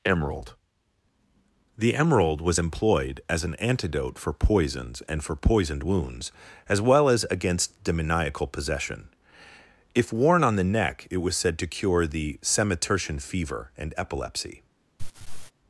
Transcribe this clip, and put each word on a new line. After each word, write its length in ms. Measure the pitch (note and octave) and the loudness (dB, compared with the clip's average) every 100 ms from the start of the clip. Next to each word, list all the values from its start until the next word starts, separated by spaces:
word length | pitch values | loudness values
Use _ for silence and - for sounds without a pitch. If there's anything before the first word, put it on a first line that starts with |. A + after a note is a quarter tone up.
Emerald 520 | G2+ F2 D2 C2+ C2 - _ _ _ _ _ _ _ _ _ _ _ - | 2 0 0 -6 -12 -20 _ _ _ _ _ _ _ _ _ _ _ 0
The 160 | A2+ | 0
emerald 480 | A#2 E3 B2+ E2 D#2 | 4 4 6 4 4
was 180 | E2+ D#2+ | 2 2
employed 640 | E2+ - A2 E2 C2+ C#2 - | 0 2 2 2 0 -8 -4
as 140 | E2 | -2
an 120 | E2+ D2+ | -2 -4
antidote 600 | A2+ B2+ F2 D2 C2 - | -2 0 -2 -4 -4 -6
for 160 | - | -8
poisons 680 | C#2+ - G#2 D2 C2+ B1 B1 - | 0 4 4 2 -2 -10 -12 -6
and 160 | D#2 | -6
for 100 | - | -4
poisoned 480 | D#2+ A2+ A2+ D#2+ D2 | -2 2 4 2 -4
wounds, 540 | E2 F#2+ C2 A#1+ - - - - - | -2 -2 -2 -10 -14 -16 -20 -20 -4
as 140 | G2+ | 0
well 260 | A2+ C#3 D3 | 4 6 6
as 160 | A#2+ - | 2 0
against 500 | G2 F#2 F2+ - _ | -2 0 0 -4 _
demoniacal 640 | - E2+ D#2 E2 D2+ - C#2+ | -4 -2 0 0 -2 -4 -6
possession. 600 | - C#2+ C#2 - G1+ G1+ _ _ - - - - _ _ | -4 -4 -4 -6 -10 -14 _ _ -20 -20 -20 -20 _ _
If 180 | A#2+ A#2 | 0 0
worn 320 | A2+ C#3+ F3 | 2 4 4
on 140 | C3+ G2+ | 4 2
the 80 | |
neck 420 | F#2 A2 D#2 - - | 2 2 0 -4 -6
it 80 | F#2 | -4
was 200 | E2+ E2+ | -2 0
said 200 | F2+ E2 | -2 -2
to 80 | E2+ | -8
cure 400 | - G2+ F2 E2 | -4 0 2 0
the 320 | D#2 D2+ C2+ | -2 -6 -6
"semitertian" 800 | - - G#2 E2+ - G2 - D2 | -2 0 0 -2 0 -2 -2 -6
fever 500 | - F2+ D2 A#1 A1+ - | -6 -6 -4 -8 -12 -12
and 160 | D#2+ | -10
epilepsy. 680 | - F#2+ C#2 - - - - _ _ _ _ - - - - - _ | -8 -6 -6 -6 -8 -10 -16 _ _ _ _ -6 -6 -6 -6 -6 _